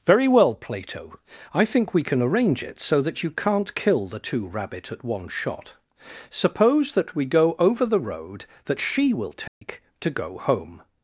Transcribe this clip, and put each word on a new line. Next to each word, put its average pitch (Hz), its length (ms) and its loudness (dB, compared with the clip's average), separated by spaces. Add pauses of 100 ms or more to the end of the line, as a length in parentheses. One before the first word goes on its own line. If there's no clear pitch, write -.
"Very 240 220 6
well, 208 280 6
Plato. 87 640 -10 (340)
I 170 100 4
think 220 300 0
we 165 100 4
can 131 180 0
arrange 165 420 2
it - 180 -12
so 147 220 2
that 147 220 -4
you 165 80 -4
can't 202 440 -2
kill 127 320 2
the 104 120 -10
two 107 280 -4
rabbit 92 460 -8
at - 100 -12
one 101 260 -6
shot. - 460 -8 (540)
Suppose 254 640 2
that - 220 -2
we 147 100 0
go 160 340 4
over 233 280 2
the 214 120 0
road 95 460 -8 (220)
that 143 120 -2
she 277 340 0
will 107 220 -4
take - 480 -16 (200)
to 175 80 -2
go 92 280 -6
home." 87 440 -2 (240)